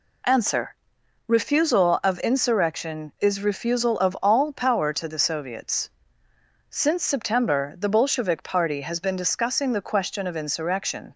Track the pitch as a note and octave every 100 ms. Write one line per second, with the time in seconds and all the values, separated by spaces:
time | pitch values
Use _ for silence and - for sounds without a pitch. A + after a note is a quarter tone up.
0 | _ _ - B3+ G#3 B2 A2+ - _ _
1 | _ _ - A3+ - D4 D#4+ A3 F3 E3+
2 | G3 F#3 A#3 B3+ - A3 E3 - E3 D#3
3 | D#3 _ G3+ G3 G#3 G3 A#3 A#3+ A#3 A3+
4 | F#3 F3+ G3+ A#3 D4+ - B3+ A3+ D3+ D3+
5 | D#3+ D3+ - D#3 C3+ A2+ - - - _
6 | _ _ _ _ _ _ _ - C#4+ F4
7 | - C#4 - A#3 A3+ C#3+ C#3 E3 G3+ G#3+
8 | C4+ - G3 E3 - F#3 E3 C#3+ C#3+ E3+
9 | F#3+ F#3 F3+ - A#3 - C4+ A3+ - G#3
10 | F#3 - F#3 E3 D3+ - E3 G3 - A#2
11 | -